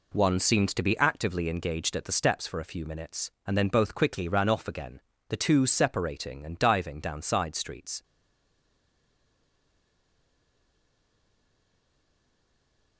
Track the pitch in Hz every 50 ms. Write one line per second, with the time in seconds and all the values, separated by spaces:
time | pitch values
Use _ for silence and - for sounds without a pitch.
0 | _ _ - 104 101 95 92 90 - - 117 104 101 95 - - 90 95 - -
1 | 139 151 - - - 98 90 87 85 82 82 87 - 87 80 82 - - - 85
2 | - - - - - 131 - - - - - 82 78 - - 87 78 78 80 80
3 | 80 - - - - - _ _ _ - 98 101 101 98 - 113 107 98 - -
4 | 156 139 - - 90 82 95 101 98 104 110 - - - - - 73 62 64 -
5 | _ _ _ _ _ _ - - - - 151 139 131 123 - - 156 131 - 104
6 | 87 78 73 - - 69 64 69 73 78 85 - - 117 107 95 82 82 71 76
7 | - 82 76 76 - - 117 101 87 80 78 - - - 71 60 _ - - -
8 | _ _ _ _ _ _ _ _ _ _ _ _ _ _ _ _ _ _ _ _
9 | _ _ _ _ _ _ _ _ _ _ _ _ _ _ _ _ _ _ _ _
10 | _ _ _ _ _ _ _ _ _ _ _ _ _ _ _ _ _ _ _ _
11 | _ _ _ _ _ _ _ _ _ _ _ _ _ _ _ _ _ _ _ _
12 | _ _ _ _ _ _ _ _ _ _ _ _ _ _ _ _ _ _ _